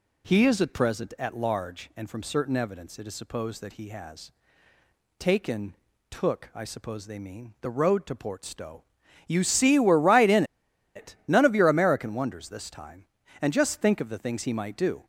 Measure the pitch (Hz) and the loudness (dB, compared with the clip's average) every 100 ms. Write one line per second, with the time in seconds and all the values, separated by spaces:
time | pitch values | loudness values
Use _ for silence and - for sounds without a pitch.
0 | _ _ - 185 262 208 160 - 120 107 | _ _ 2 4 6 4 -2 2 0 0
1 | 110 - 123 117 117 104 90 90 - - | -8 -8 -8 -4 -2 -2 -4 -14 -18 -12
2 | 110 117 - 147 135 127 113 90 87 - | -10 -10 -4 -4 0 -2 -2 -8 -16 -14
3 | 107 - 110 120 113 110 104 - 104 107 | -14 -14 -8 -6 -6 -8 -14 -12 -14 -12
4 | 82 78 - _ _ _ _ _ _ _ | -14 -16 -20 _ _ _ _ _ _ _
5 | _ _ 180 202 - 110 101 - _ _ | _ _ -2 0 -2 -8 -8 -14 _ _
6 | _ - 180 117 - 113 110 117 - 107 | _ -4 -2 -2 -10 -14 -12 -12 -10 -12
7 | 101 104 98 98 120 _ 135 120 165 202 | -12 -14 -12 -14 -18 _ -8 0 2 2
8 | - 131 110 92 - - 82 78 _ _ | -2 -10 -8 -10 -14 -14 -14 -16 _ _
9 | _ - - 165 180 - 262 285 214 160 | _ -20 -2 0 2 2 4 6 6 6
10 | 160 240 208 214 143 _ _ _ _ - | 6 6 6 4 2 _ _ _ _ -20
11 | - - - 190 277 214 170 151 185 135 | -20 -16 2 4 6 6 4 6 2 2
12 | 113 110 135 87 - 107 - - 76 85 | -2 -6 -6 -8 -14 -14 -14 -16 -18 -20
13 | _ _ _ - 147 185 302 - 208 208 | _ _ _ -4 0 2 0 2 2 2
14 | 117 110 123 117 - 113 104 104 180 76 | -4 -6 -6 -4 -4 -4 -6 -2 -2 -2